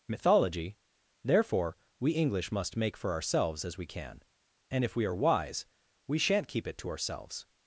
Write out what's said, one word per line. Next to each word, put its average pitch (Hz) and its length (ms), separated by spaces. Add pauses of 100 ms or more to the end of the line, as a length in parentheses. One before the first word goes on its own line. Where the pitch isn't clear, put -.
Mythology, 101 680 (460)
therefore, 117 540 (220)
we 135 120
English 139 400
must 98 260
make 110 180
for 101 160
ourselves 82 540
as 87 120
we 90 80
can; 69 380 (480)
and 127 140
if - 100
we 113 100
are 92 100
wise 104 500 (420)
we 147 100
shan't 196 300
keep - 200
it 80 120
to - 100
ourselves. - 600 (180)